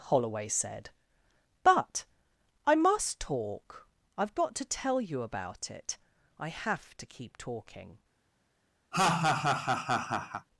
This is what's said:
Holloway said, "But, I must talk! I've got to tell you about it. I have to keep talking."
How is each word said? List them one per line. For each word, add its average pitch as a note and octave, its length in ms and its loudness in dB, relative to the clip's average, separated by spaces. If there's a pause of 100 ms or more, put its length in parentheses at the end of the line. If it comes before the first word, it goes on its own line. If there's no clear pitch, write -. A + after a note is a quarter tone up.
Holloway A2 420 2
said, - 420 -4 (720)
"But, - 440 4 (600)
I D4 80 6
must F#4 460 4
talk! - 680 -6 (300)
I've G#3 160 -2
got E4 220 0
to C#4 100 -4
tell C4 340 0
you D#3 220 -4
about G2+ 480 -8
it. - 300 -10 (400)
I D3+ 100 -6
have - 500 -6
to - 80 -14
keep - 300 -16
talking." G#2 640 -12 (2500)